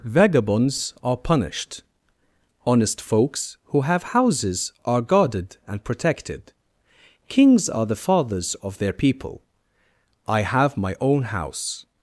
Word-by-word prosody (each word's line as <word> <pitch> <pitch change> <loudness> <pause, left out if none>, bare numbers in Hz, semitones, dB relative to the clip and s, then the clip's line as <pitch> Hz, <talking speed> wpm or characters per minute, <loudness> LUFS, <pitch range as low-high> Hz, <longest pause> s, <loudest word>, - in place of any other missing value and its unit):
Vagabonds 125 - +2
are 125 0 -1
punished, 130 - -2 0.8
honest 120 -4 +2
folks 115 +6 -1
who 145 - +1
have 175 - -2
houses 130 - +1
are 120 0 +1
guarded 115 - +1
and 100 +2 -9
protected. - - -4 0.7
Kings 265 -3 +6
are 110 0 -2
the 110 -1 -3
fathers 120 - 0
of 100 0 -9
their 100 -2 -2
people. 135 -2 -2 0.8
I 110 +1 +1
have 130 +8 +1
my 95 -1 -3
own 140 +1 +2
house. 105 -9 -6
120 Hz, 120 wpm, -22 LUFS, 105-145 Hz, 0.8 s, Kings